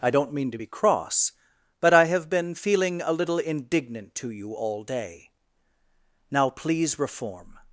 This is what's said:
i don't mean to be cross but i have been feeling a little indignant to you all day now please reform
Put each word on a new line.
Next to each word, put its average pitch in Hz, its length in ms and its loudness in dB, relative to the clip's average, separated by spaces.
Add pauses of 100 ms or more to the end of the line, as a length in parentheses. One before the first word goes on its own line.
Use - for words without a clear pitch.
i 127 80 2
don't 139 240 2
mean 135 180 -2
to 113 60 -10
be 110 120 -10
cross - 680 0 (480)
but 170 120 6
i 165 120 10
have 165 240 -2
been 175 260 -2
feeling 185 460 0
a 165 120 -2
little 170 260 0
indignant 127 760 -4
to 120 160 -8
you 104 220 -10
all 107 300 -4
day 107 480 -8 (1000)
now 139 180 4
please 160 500 -2
reform 107 600 -8 (140)